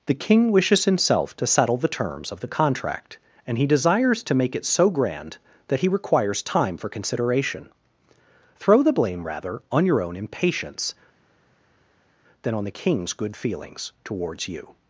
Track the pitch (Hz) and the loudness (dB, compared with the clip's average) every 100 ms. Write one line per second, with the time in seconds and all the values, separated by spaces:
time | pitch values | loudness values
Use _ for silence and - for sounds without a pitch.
0 | - 131 - 220 233 196 - 202 - 185 | -2 -2 4 4 6 4 4 2 4 2
1 | - 104 71 - 120 - 117 123 147 - | 2 2 0 -4 0 2 2 0 -2 -4
2 | 98 71 76 95 - - 151 127 85 73 | -6 -6 -12 -10 -6 0 0 0 -4 -8
3 | _ - _ _ - 117 139 147 165 202 | _ -20 _ _ -6 -2 2 4 4 2
4 | 254 233 - 135 127 120 - - 190 156 | 2 0 0 0 2 -2 -2 2 2 4
5 | 113 73 76 - _ _ - 135 185 190 | -2 -2 -12 -16 _ _ -4 0 0 -2
6 | - 147 104 101 - 185 135 - 107 110 | 2 2 2 -4 -2 0 0 -2 -8 -8
7 | 104 117 120 127 135 - - _ _ _ | -6 -2 0 0 -2 -8 -14 _ _ _
8 | _ _ _ _ _ _ - 226 294 262 | _ _ _ _ _ _ 4 6 6 2
9 | 107 90 82 80 92 - _ 135 185 131 | 0 -2 -6 -6 -6 -8 _ 2 4 2
10 | 85 90 107 - 180 - - - - - | 0 -6 -10 -2 -2 -2 -8 -8 -10 -10
11 | _ _ _ _ _ _ _ _ _ _ | _ _ _ _ _ _ _ _ _ _
12 | _ _ _ _ 123 110 101 - - 131 | _ _ _ _ -4 -4 -6 -2 0 0
13 | 87 - 107 104 120 85 71 78 - _ | -2 -6 -8 -4 -6 -6 -10 -14 -14 _
14 | - 98 85 82 - 82 - _ | -10 -6 -6 -6 -10 -10 -12 _